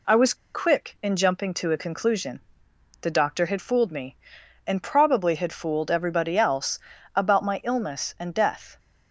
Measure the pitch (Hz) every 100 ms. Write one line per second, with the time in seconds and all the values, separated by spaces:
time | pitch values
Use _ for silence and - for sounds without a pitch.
0 | - 226 247 - _ - 339 302 - -
1 | 202 190 185 185 196 175 170 156 170 165
2 | 226 214 - - _ _ _ _ _ _
3 | 170 156 147 - 170 196 - 247 220 151
4 | 131 _ - - - _ - 190 - 285
5 | 302 240 175 160 175 - 165 151 156 170
6 | 175 170 165 185 202 139 - - - -
7 | - - 190 196 196 196 - 254 170 139
8 | - - 175 170 196 - - - _ _
9 | _